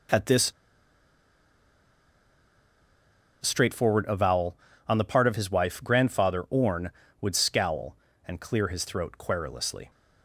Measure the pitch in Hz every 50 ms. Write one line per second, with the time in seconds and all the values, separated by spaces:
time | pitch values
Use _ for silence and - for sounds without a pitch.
0 | _ - - 110 - - 127 123 - - _ _ _ _ _ _ _ _ _ _
1 | _ _ _ _ _ _ _ _ _ _ _ _ _ _ _ _ _ _ _ _
2 | _ _ _ _ _ _ _ _ _ _ _ _ _ _ _ _ _ _ _ _
3 | _ _ _ _ _ _ _ _ - - - - 127 113 - - 123 113 104 107
4 | 98 - 107 92 101 92 92 90 87 87 - _ _ _ - _ _ - 113 110
5 | 104 - - 131 123 123 107 117 101 92 98 90 90 90 - - - - 120 127
6 | 131 123 - - 98 95 90 90 87 _ - 135 127 107 87 85 87 90 _ _
7 | _ _ _ _ - 101 87 - - - - 110 98 87 78 73 57 67 - _
8 | _ _ _ _ _ - 90 87 - - 123 110 101 90 87 87 - - - 95
9 | 85 - - _ - - 95 87 80 67 62 60 - - - 50 - - _ _
10 | _ _ _ _